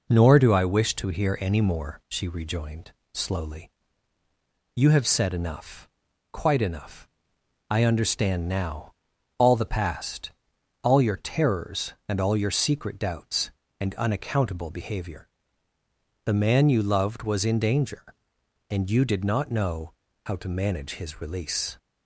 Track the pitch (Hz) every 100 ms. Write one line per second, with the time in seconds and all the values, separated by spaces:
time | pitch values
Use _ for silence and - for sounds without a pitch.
0 | _ 113 117 143 127 95 92 101 113 -
1 | 98 85 98 98 95 107 101 82 71 -
2 | _ - 90 82 80 87 73 78 - _
3 | _ - - 90 78 78 - _ _ _
4 | _ _ _ _ _ _ _ - 143 151
5 | 123 - 95 87 85 71 - - - _
6 | _ _ _ - 160 139 98 78 - -
7 | - _ _ _ _ _ _ 110 117 113
8 | 110 - 101 90 85 95 85 73 - _
9 | _ _ _ - 123 120 110 120 95 -
10 | - - - _ _ _ _ _ 127 139
11 | 117 95 - - 147 92 - 92 - -
12 | - 98 95 107 101 - - 147 107 -
13 | 98 80 _ - - _ _ _ 98 -
14 | 117 101 - 143 120 90 85 85 - 101
15 | 82 78 - _ _ _ _ _ _ _
16 | _ _ - 104 104 127 147 120 101 98
17 | 101 113 107 104 110 113 110 139 139 -
18 | - _ _ _ _ _ _ 101 95 113
19 | 131 98 98 113 147 113 95 82 80 _
20 | _ _ - 95 95 90 101 85 67 -
21 | 82 - 78 92 80 - - - _ _